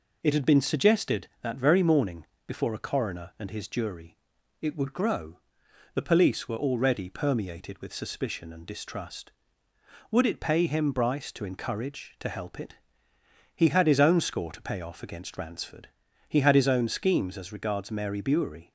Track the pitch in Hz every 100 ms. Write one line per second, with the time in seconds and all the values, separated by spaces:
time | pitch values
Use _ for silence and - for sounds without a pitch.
0 | _ _ 156 147 143 143 - 139 202 220
1 | - 107 - _ 120 135 131 185 170 156
2 | 101 85 - _ - - 127 110 - 139
3 | 110 87 87 _ 101 107 98 120 110 87
4 | 82 _ _ _ _ _ 156 151 139 -
5 | 214 135 80 85 _ _ _ _ _ -
6 | - 170 170 - - 113 143 123 131 117
7 | 90 - 143 123 92 85 - 98 95 -
8 | 110 - 123 - 82 80 87 101 - 104
9 | 85 - - _ _ _ _ _ _ -
10 | _ 226 254 - - 160 170 156 151 127
11 | 120 139 - - 98 92 - 107 131 139
12 | - _ - - 90 - - - _ _
13 | _ _ _ _ _ _ 165 175 156 131
14 | 147 180 - 107 82 - - 101 85 -
15 | - 85 90 - 82 82 - - - _
16 | _ _ _ 151 139 139 135 127 117 -
17 | 190 170 95 92 87 104 110 101 95 107
18 | 104 101 101 156 120 80 82